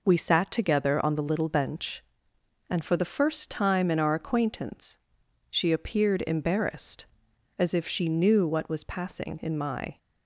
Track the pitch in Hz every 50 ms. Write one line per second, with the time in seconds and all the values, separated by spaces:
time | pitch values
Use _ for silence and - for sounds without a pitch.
0 | _ 202 180 165 - - 170 127 117 - - - 196 - 151 143 - 139 143 151
1 | - 151 151 151 147 147 156 156 160 156 151 147 139 135 143 - - - - -
2 | _ _ _ _ _ _ _ _ _ _ _ _ _ _ 180 170 - - 180 165
3 | 180 - - - 285 311 - - - - - - 202 196 190 185 185 175 165 160
4 | 156 151 156 160 - - - 233 233 220 - - 135 107 - - - - - _
5 | _ _ _ _ _ _ _ _ _ _ - - - 170 160 156 - - - 208
6 | 214 208 196 185 - - 165 160 143 165 180 214 196 - - - - - - -
7 | - _ _ _ _ _ _ _ _ _ _ - 180 170 - 175 165 - - -
8 | 180 160 160 165 175 202 220 208 185 151 160 156 - - 160 151 - - - 185
9 | 180 185 - - - - - 160 - 165 160 151 147 143 131 - - - 139 _
10 | _ _ _ _ _